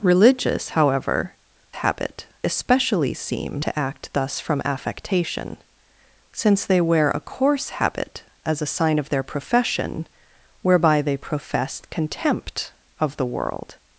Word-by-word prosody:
Religious, 210 +8 +5
however, 140 -4 +1 0.4
habit - - -3 0.2
especially 240 - +2
seem 145 +1 -4
to 155 - -3
act 135 -1 -4
thus 135 -1 -1
from 150 -3 -1
affectation, 165 +5 -3 0.7
since 205 -3 +3
they 185 -2 +4
wear 165 -3 +4
a - - -1
coarse 280 +1 0
habit - - -3 0.2
as 155 -1 -1
a - - 0
sign 155 0 +2
of 150 - -5
their 135 -2 0
profession 235 - -1 0.5
whereby 165 -5 +5
they 145 -1 -1
profess 145 -1 -4
contempt 155 -3 -2 0.3
of 150 -2 -1
the 130 - 0
world. 125 - -5
155 Hz, 125 wpm, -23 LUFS, 145-185 Hz, 0.7 s, Religious